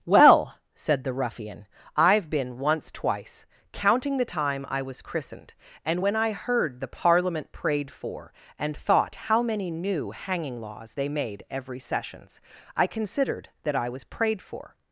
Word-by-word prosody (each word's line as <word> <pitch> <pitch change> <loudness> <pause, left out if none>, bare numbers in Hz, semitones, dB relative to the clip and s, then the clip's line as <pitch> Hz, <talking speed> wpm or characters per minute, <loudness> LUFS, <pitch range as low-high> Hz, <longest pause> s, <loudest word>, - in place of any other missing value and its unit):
'Well,' - - +9 0.2
said 140 -4 +1
the 130 - -2
ruffian, 110 -6 -6 0.3
'I've 180 +4 +6
been 135 -5 -3
once 150 +4 0
twice, 455 -2 -2 0.3
counting 275 +2 +2
the 250 - +2
time 145 -8 -2
I 135 0 -2
was 130 -1 -5
christened - - -5 0.3
and 165 +3 0
when 200 +3 +1
I 220 0 +2
heard 205 - -1
the - - -5
Parliament 175 -2 +2
prayed 145 -2 -2
for, - - -9 0.3
and 150 +1 -3
thought - - +1
how 225 +2 +4
many 210 -6 -2
new 170 0 -3
hanging 155 -11 -4
laws 110 +1 -9
they 140 0 -2
made 115 -9 -4
every 130 -1 -7
sessions, - - -4 0.4
I - - +4
considered 225 +5 0
that 150 -2 -1
I 120 -2 0
was 130 +1 -7
prayed 220 -3 -1
for. - - -13
150 Hz, 160 wpm, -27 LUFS, 130-200 Hz, 0.4 s, Well